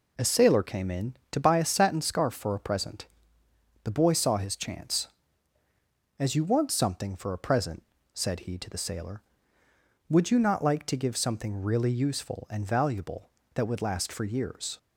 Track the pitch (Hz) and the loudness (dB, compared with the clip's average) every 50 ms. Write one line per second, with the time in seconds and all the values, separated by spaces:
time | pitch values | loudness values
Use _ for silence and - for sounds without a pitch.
0 | _ _ _ - 120 - - - 247 233 143 107 95 - - 98 95 92 90 90 | _ _ _ -4 -2 0 4 6 8 8 8 6 2 0 -4 -4 -2 -2 -2 -2
1 | 104 127 127 - _ _ - 143 139 156 165 165 165 - - - 196 190 - 160 | -4 -6 -8 -12 _ _ -6 2 4 4 4 4 2 0 4 4 4 4 2 -2
2 | - - - - 160 123 - - - 107 101 98 _ - 104 95 - - - - | -4 -2 0 0 0 0 -2 -2 -2 -2 -2 -2 _ -2 -2 -2 -2 -6 -10 -16
3 | - _ _ _ _ _ _ _ _ _ _ _ _ _ _ _ _ 113 101 147 | -18 _ _ _ _ _ _ _ _ _ _ _ _ _ _ _ _ -4 2 4
4 | 160 170 160 - - 135 110 98 95 98 - _ - - 92 - - - - - | 4 4 4 4 2 2 2 0 0 -4 -6 _ -6 -8 -8 -10 -8 -6 -6 -6
5 | - - _ _ _ _ _ _ _ _ _ _ _ _ _ _ _ _ _ _ | -6 -8 _ _ _ _ _ _ _ _ _ _ _ _ _ _ _ _ _ _
6 | _ _ _ - 139 131 - 151 156 175 240 294 320 262 - - 127 101 90 _ | _ _ _ -2 -2 0 2 0 2 2 2 2 2 0 0 0 2 0 0 _
7 | 107 101 95 - - 101 92 - - - 139 120 92 85 82 - _ _ _ _ | -6 -6 -6 -6 -6 -6 -6 -6 0 0 0 0 0 -2 -8 -12 _ _ _ _
8 | _ _ _ - - 101 90 85 - - 90 90 - - - - - - 92 85 | _ _ _ -6 -4 -4 -4 -4 -6 -10 -10 -8 -10 -10 -10 -8 -6 -6 -6 -6
9 | 82 87 101 107 _ _ _ _ _ _ _ _ _ _ _ _ _ _ _ _ | -8 -10 -12 -14 _ _ _ _ _ _ _ _ _ _ _ _ _ _ _ _
10 | _ _ 151 175 175 - 240 247 226 208 196 - 147 147 147 151 - - - 127 | _ _ 4 4 4 6 4 4 4 4 2 2 2 2 0 0 -2 -4 -4 -2
11 | 131 127 117 - - 123 113 107 - 107 101 98 95 104 113 120 120 120 123 120 | -2 -2 -2 0 -2 -2 -2 -2 -4 -6 -4 -2 0 0 0 2 2 0 0 0
12 | 135 143 135 - - - - - - _ 107 104 104 95 117 120 143 151 120 98 | 0 0 -2 -4 -6 -8 -10 -10 -8 _ -6 -6 -2 0 2 2 2 2 0 -4
13 | 90 - 80 - - _ _ _ _ _ _ - 117 107 120 - 110 107 92 90 | -6 -8 -10 -10 -12 _ _ _ _ _ _ -2 -2 -2 -2 -2 -2 -2 -2 -2
14 | - - - - 110 101 110 131 120 - - - - - - - _ _ _ | -4 -6 -4 -6 -6 -4 -2 -2 -4 -4 -6 -10 -10 -10 -10 -12 _ _ _